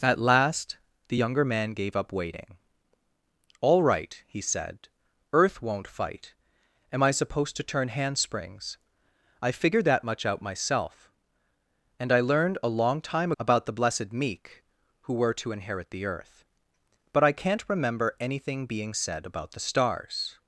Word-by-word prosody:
At 125 -2 +5
last, 130 +6 +4 0.3
the 120 - -1
younger 125 +4 +3
man 110 -4 -1
gave 100 -1 -4
up 100 -1 -3
waiting. 90 +1 -7 1.0
"All - - +6
right," - - +1
he - - -10
said. - - -3 0.5
"Earth 180 +5 +5
won't 105 -4 -5
fight! - - -8 0.6
Am 130 +2 +2
I 135 - +7
supposed 145 +1 -1
to 150 - -4
turn 135 -3 -1
handsprings? 115 -8 -3 0.6
I 125 - +1
figured 175 - +3
that - - +4
much 115 -1 -4
out - - -1
myself. - - -3 0.9
And 125 0 +1
I 125 - +7
learned 155 +9 +2
a 115 - +1
long 120 +6 +1
time 165 +1 -1
about 120 -2 +3
the - - -4
blessed 120 -1 0
meek 125 -6 -5 0.4
who 125 - -4
were 120 -1 +2
to 120 - -5
inherit 100 -3 -7
the 95 +2 -7
Earth 100 - -8 0.7
but 145 - +6
I 150 - +8
can't 190 +8 -1
remember 120 - 0
anything 135 +1 -4
being 110 -2 -6
said 105 - -2
about - - -9
the - - -14
stars!" - - -1
125 Hz, 155 wpm, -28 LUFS, 110-140 Hz, 1.0 s, I